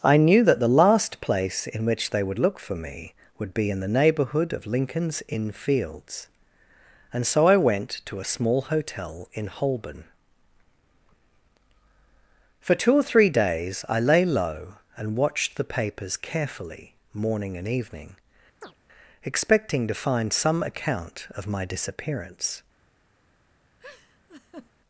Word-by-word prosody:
I 140 +2 +7
knew 175 +10 +7
that - - +6
the 120 +4 +4
last 210 +5 +5
place 95 -1 -2
in 110 0 -5
which 115 -1 0
they 105 -1 -1
would 95 0 -5
look 185 +2 +2
for 100 - -8
me 80 -5 -11 0.2
would 105 -4 -8
be 105 0 -1
in 95 -1 -4
the 95 - -5
neighbourhood 150 +5 +2
of - - -7
Lincoln's 150 +7 -2
Inn 110 -1 -4
Fields, 135 +3 -4 0.8
and 120 -1 -2
so 155 +3 +5
I 195 +1 +8
went 105 - 0
to 100 -3 -9
a - - -2
small 120 +2 +1
hotel 100 - -5
in 110 -1 -7
Holborn. 130 +3 -5 2.6
For 180 - +3
two 240 +7 +4
or 290 0 +5
three 225 -6 +6
days 95 - -1
I 115 - +1
lay 150 +9 +5
low 90 - -3 0.2
and 110 +1 -6
watched 145 +3 0
the 140 - -2
papers 105 -6 -4
carefully 150 -4 -8 0.2
morning 105 -3 -4
and 90 +4 -9
evening, 110 -11 -6 1.1
expecting 180 - +1
to 110 - -2
find 115 -4 -2
some 160 +2 +2
account - - -6
of 105 0 -9
my 100 -2 -4
disappearance. 90 - -6
115 Hz, 135 wpm, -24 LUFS, 100-155 Hz, 2.6 s, I